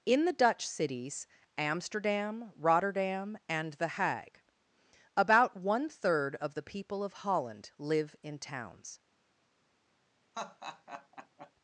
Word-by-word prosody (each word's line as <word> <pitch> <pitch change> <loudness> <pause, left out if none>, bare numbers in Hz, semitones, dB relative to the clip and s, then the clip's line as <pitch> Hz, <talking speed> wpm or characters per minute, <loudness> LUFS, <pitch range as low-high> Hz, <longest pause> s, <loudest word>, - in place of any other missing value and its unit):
IN 260 +7 +5
THE 360 - +3
DUTCH 240 -7 +4
CITIES, 135 -3 -4 0.3
AMSTERDAM, 205 +7 -2
ROTTERDAM, 190 +5 +2
AND 160 -1 -2
THE 165 +2 -3
HAGUE. - - -1 0.8
ABOUT 220 +2 +7
one 215 - 0
third 140 - +1
of 150 -1 -6
the 150 - -6
people 200 +4 -7
of 200 -2 -6
Holland 125 - -3
live 155 +1 -1
in 150 -1 -11
towns. 130 - -11
180 Hz, 105 wpm, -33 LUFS, 150-210 Hz, 0.8 s, ABOUT